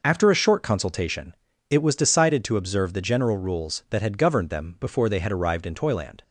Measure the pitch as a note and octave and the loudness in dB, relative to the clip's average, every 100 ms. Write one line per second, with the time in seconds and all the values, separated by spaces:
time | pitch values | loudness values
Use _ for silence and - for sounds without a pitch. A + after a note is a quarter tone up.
0 | C#3+ E3+ G#3 E3+ - G#3+ - G2+ F#2+ - | 0 4 4 4 2 2 2 0 0 -4
1 | E2+ - C#2 - _ _ _ D3 D3+ C3+ | -4 -6 -10 -20 _ _ _ 2 2 2
2 | D3 E3 D#3+ D3 - G#2+ F#2 G2 F#2 F#2+ | 2 4 4 2 0 -2 0 -2 0 -2
3 | F#2 B2 B2 G2+ F#2 F2 D#2+ - _ G#2+ | -2 0 0 0 -2 -4 -4 -8 _ -4
4 | G#2+ G2+ E3 C#3 E2 D#2 E2 F2 C3 - | -2 2 2 2 -2 -6 -8 -8 -6 0
5 | A2+ G2 G2+ F#2+ E2+ E2+ E2+ E2 D#3 G#2 | 0 0 -2 -2 0 -2 -4 -4 -2 -2
6 | C#2 - _ | -6 -16 _